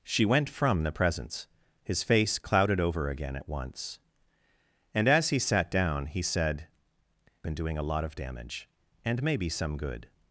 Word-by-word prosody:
She 115 - +3
went 140 +6 +4
from 115 - +1
the 80 - -1
presence. - - -1 0.4
His 90 0 -1
face 110 +1 +4
clouded 100 -1 +3
over 85 -4 0
again 70 0 -6
at 65 - -11
once; 70 -4 -7 1.0
and 110 +2 +3
as 155 +3 +7
he 140 - +2
sat 100 -7 +2
down 80 -7 0
he 90 +4 -4
said: 80 -3 0 0.7
"Been 80 - -5
doing 80 -1 -4
a 75 0 -3
lot 80 0 -1
of 80 0 -8
damage 60 -4 -9 0.3
and 120 +3 -1
maybe 145 - 0
some 75 -2 -3
good. 70 -4 -8
85 Hz, 170 wpm, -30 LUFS, 75-110 Hz, 1.0 s, as